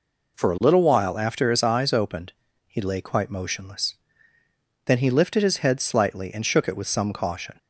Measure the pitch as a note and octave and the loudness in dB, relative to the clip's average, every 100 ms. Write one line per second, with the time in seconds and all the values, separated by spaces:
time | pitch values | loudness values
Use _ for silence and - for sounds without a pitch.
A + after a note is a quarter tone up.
0 | _ _ _ - G2+ F2 B2 F#3 E3+ A#2+ | _ _ _ -2 0 4 4 6 6 4
1 | F#2+ F#2 A2 - B2 A#2 A#2 A#2 C3+ B2 | 2 -2 -4 0 0 2 2 0 0 0
2 | G#2 F2 F2 _ _ _ _ - F#2+ F#2+ | -2 -6 -12 _ _ _ _ -6 -4 -4
3 | - A2+ G2 F#2+ F#2 - F#2+ G2+ - - | -2 -2 -2 -6 -8 -8 -10 -8 -8 -10
4 | _ _ _ _ _ _ _ _ - B2 | _ _ _ _ _ _ _ _ 0 2
5 | C3 B2+ F3 G#3+ G3+ - C#3 B2+ - A#2+ | 4 2 2 2 0 0 0 0 0 0
6 | G2+ F#2+ F#2+ G#2+ A2 E3 - F#2 G2 - | 0 -2 -10 -6 0 0 0 -6 -4 -2
7 | G#2 G2 F2+ F2 - - | -2 -2 -4 -6 -12 -18